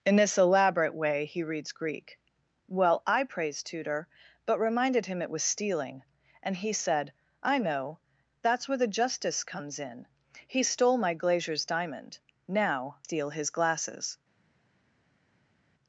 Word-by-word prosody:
In 195 - +5
this 205 -1 +6
elaborate 185 -3 +6
way 150 -2 0
he 170 +3 -5
reads 155 -2 -6
Greek. 160 -2 -7 0.5
Well, 185 -3 +3
I 260 - +4
praised 160 - -5
Tudor, 155 -1 -5 0.4
but 225 - +3
reminded 235 +1 +2
him 185 -2 -5
it - - -4
was 155 -2 -2
stealing. 150 -10 -1 0.4
And 190 0 -3
he 215 +4 -3
said: 150 -8 0 0.3
"I 275 +2 +3
know: 150 - -3 0.4
that's 240 +2 +2
where 275 -1 -1
the 250 - +3
justice 230 - 0
comes 145 -1 -9
in. 130 -5 -11 0.4
He 260 -1 +1
stole 250 +1 +4
my 180 -8 +1
glazier's 170 -3 0
diamond. 170 -1 -4 0.3
Now 160 -9 0
Steal 150 -4 -4
his 150 -2 -2
glasses." 165 0 -1
175 Hz, 140 wpm, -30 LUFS, 150-210 Hz, 0.5 s, this